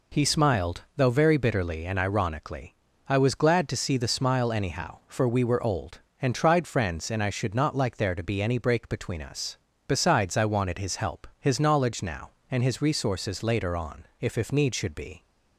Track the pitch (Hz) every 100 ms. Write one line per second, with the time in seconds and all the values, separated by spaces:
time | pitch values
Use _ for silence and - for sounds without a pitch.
0 | _ - 139 - 147 113 87 87 - -
1 | 127 123 156 156 117 101 85 80 85 95
2 | 95 104 87 76 - 73 - _ _ _
3 | - 139 135 - 151 180 156 123 - 131
4 | 117 - 131 131 120 110 92 76 - -
5 | _ - 127 123 120 123 113 87 67 -
6 | _ _ 131 113 160 175 160 139 101 85
7 | - 110 104 - 110 104 147 131 127 -
8 | 104 90 87 98 107 123 123 120 - 117
9 | - 85 67 - - - _ _ - 139
10 | 180 143 95 117 107 104 92 85 98 -
11 | 90 - - _ 147 127 151 151 123 110
12 | 98 73 - _ _ 127 131 - 147 151
13 | 120 92 - 92 110 117 95 85 78 -
14 | - _ 120 - 107 139 143 - 98 76
15 | - - _ _ _